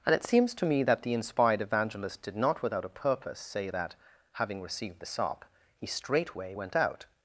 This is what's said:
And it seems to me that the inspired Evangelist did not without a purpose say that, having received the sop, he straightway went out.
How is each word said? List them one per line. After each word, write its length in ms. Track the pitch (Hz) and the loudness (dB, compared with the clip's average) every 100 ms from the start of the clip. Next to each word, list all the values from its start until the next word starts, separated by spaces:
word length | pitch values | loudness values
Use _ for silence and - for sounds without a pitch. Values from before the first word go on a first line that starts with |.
And 100 | - | 4
it 100 | 160 | 2
seems 280 | - 240 247 | 6 4 4
to 100 | - | 2
me 180 | 175 143 | 2 4
that 200 | 135 117 | 4 4
the 100 | 123 | 2
inspired 480 | 120 - - 117 107 | -2 0 4 4 4
Evangelist 600 | 101 107 110 104 98 - | 2 0 0 -4 -8 -8
did 140 | - | -8
not 280 | 101 131 156 | 0 0 0
without 220 | 117 101 | -2 -4
a 40 | 92 | -6
purpose 500 | - 139 131 - - | -2 0 0 -4 -12
say 300 | - 104 98 | -6 -6 -4
that, 300 | 90 85 - - _ _ | -4 -6 -10 -20 _ _
having 300 | - 107 98 | -4 -4 -4
received 380 | 90 - 104 85 | -8 -8 -8 -10
the 60 | - | -10
sop, 380 | - 98 - - _ _ _ | -2 -2 -4 -12 _ _ _
he 100 | 104 | -8
straightway 680 | - - 143 170 - 92 | -8 0 -2 0 -8 -10
went 240 | 101 95 165 | -8 -2 0
out. 300 | 143 - - _ | 0 -2 -18 _